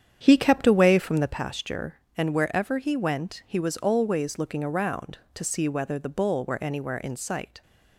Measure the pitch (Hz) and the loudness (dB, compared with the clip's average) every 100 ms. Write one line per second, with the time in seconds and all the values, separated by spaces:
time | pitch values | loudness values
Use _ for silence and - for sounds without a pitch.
0 | _ _ - 277 - 269 240 196 185 185 | _ _ 6 6 6 4 6 6 8 6
1 | - 156 143 - 135 - - - - - | 2 0 0 -4 -8 -8 -10 -8 -10 -14
2 | _ - 160 151 156 185 208 269 285 285 | _ -4 -2 0 0 -2 -4 -4 -4 -2
3 | 175 139 175 - _ 190 165 - 202 226 | -2 -2 -6 -12 _ -2 -2 -2 0 2
4 | 220 170 147 - 156 151 147 170 196 117 | 2 0 -2 -6 -6 -4 -4 -4 -4 -6
5 | - - _ - 165 - 151 139 135 143 | -10 -18 _ -10 -6 -2 -2 -2 -4 -6
6 | 139 147 202 147 131 131 147 143 135 127 | -6 -2 0 -2 -4 -4 -4 -6 -6 -6
7 | - 123 - 180 - - _ _ _ | -8 -8 -6 -8 -8 -18 _ _ _